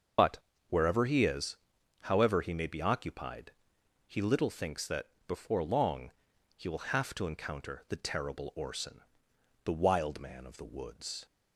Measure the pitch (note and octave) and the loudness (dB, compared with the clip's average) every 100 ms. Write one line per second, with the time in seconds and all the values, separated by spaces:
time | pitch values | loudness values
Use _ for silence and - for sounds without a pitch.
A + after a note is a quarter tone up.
0 | _ - E2 - _ _ _ F2 D#2+ G#2+ | _ 4 4 2 _ _ _ 4 4 4
1 | A#2+ D3 F#2+ C#2 - - _ _ _ _ | 2 4 4 2 -6 -10 _ _ _ _
2 | - G2 A2+ F#2+ E2 E2 D#2+ D#2 F2 B2 | 2 4 6 4 0 -2 -2 0 0 0
3 | - - C2+ A#1+ - _ _ _ _ _ | -2 -8 -10 -10 -16 _ _ _ _ _
4 | _ G#2+ G2+ C#3 C3 - E2+ D2 - D2+ | _ -2 2 2 0 -2 -6 -6 -4 -4
5 | - _ - F2 - G#2+ D#2 C3 A2+ C2+ | -6 _ -8 -8 0 -2 2 2 2 -2
6 | B1+ _ _ _ _ _ F#2 D#2+ - C3 | -10 _ _ _ _ _ -6 -6 -2 -2
7 | C3+ - F2 D#2 - D2 - C2+ - - | -2 -4 -4 -4 -6 -8 -8 -12 -8 -8
8 | - E2 C#2+ C#2 C#2+ - C2+ - - - | -4 -4 -4 -6 -8 -6 -6 -6 -8 -12
9 | _ _ _ _ _ _ - D#2+ F#2 F2+ | _ _ _ _ _ _ -4 4 6 6
10 | D2+ C#2+ B1+ B1+ B1+ - C#2 C2+ B1 - | 2 -4 -10 -12 -16 -14 -10 -8 -10 -10
11 | - - - _ _ | -10 -10 -12 _ _